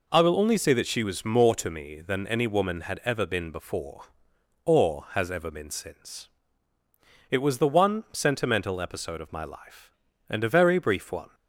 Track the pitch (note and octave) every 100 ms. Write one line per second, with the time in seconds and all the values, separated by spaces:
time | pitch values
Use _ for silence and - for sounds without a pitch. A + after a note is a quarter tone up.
0 | _ D#3+ E3+ F3+ G#3+ A3 - A#2+ - B2
1 | G#2 F2 A2 A#2+ A#2 A2+ - D#2+ D2 D2+
2 | F2 G2 G2 A2+ A#2 G2+ F#2+ E2+ D#2+ F#2+
3 | A#2+ A2+ F2+ F2+ E2 D#2 - F#2 C#2 -
4 | - _ _ _ _ _ - D#3 F2+ D2
5 | - G2+ F2+ F2+ E2 D2+ D2+ - - D2+
6 | - - - _ _ _ _ _ _ _
7 | _ _ _ C3 C#3+ B2 D3+ D#3+ G3 G#3+
8 | - - D3+ C3+ B2+ A2 G2 F#2 F2 F#2+
9 | - D#2+ D#2 D#2+ D2+ C#2+ - - - _
10 | _ _ _ G#2+ A2+ E3 F3 F3+ B2+ F#2
11 | - E2+ - _